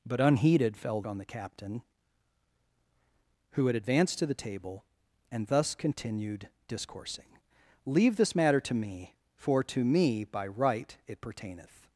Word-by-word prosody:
But 125 0 -2
unheeded 140 -5 +5
fell 105 +1 -4
on 105 -2 -7
the 95 - -11
Captain, 100 +5 -11 1.7
Who 135 -3 +1
had 120 - +2
advanced 130 - +2
to 170 - 0
the 140 - -2
table, 95 -4 -10 0.5
and 110 -3 -6
thus 145 +2 +2
continued 105 -8 -5 0.2
discoursing: - - -10 0.5
"Leave 195 - +4
this 215 -5 +3
matter 150 -5 +5
to 130 - -5
me, 95 -5 -6 0.2
for 135 -2 +1
to 130 -1 -2
me 130 -6 +3
by 100 -1 -7
right 115 +3 -1
it - - -13
pertaineth. 85 -4 -14
120 Hz, 140 wpm, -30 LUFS, 105-140 Hz, 1.7 s, unheeded